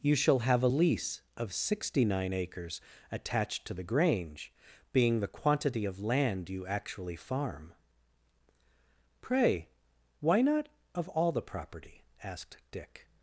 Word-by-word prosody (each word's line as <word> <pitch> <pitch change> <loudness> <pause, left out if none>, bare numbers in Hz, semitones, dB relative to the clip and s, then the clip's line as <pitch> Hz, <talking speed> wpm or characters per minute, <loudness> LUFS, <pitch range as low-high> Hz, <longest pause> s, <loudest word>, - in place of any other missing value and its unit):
You 145 0 +4
shall 135 -1 +5
have 125 +1 +3
a - - +7
lease 150 +7 +2 0.2
of 115 -5 -5
sixty 200 - +1
nine 95 -2 0
acres 90 -2 -5 0.3
attached - - -2
to - - -5
the 90 - -7
Grange, 95 - 0 0.4
being 120 -3 +5
the 100 - -1
quantity 145 -6 +1
of 95 -1 -5
land 110 -5 0
you 95 -1 -6
actually 95 -3 -5
farm." 125 - -5 1.5
"Pray, 250 - +2 0.5
why 170 +9 +5
not 300 +2 +3 0.3
of 175 0 -3
all 170 -1 +2
the - - 0
property?" - - -12 0.2
asked - - -10
Dick. - - -13
120 Hz, 135 wpm, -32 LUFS, 95-150 Hz, 1.5 s, a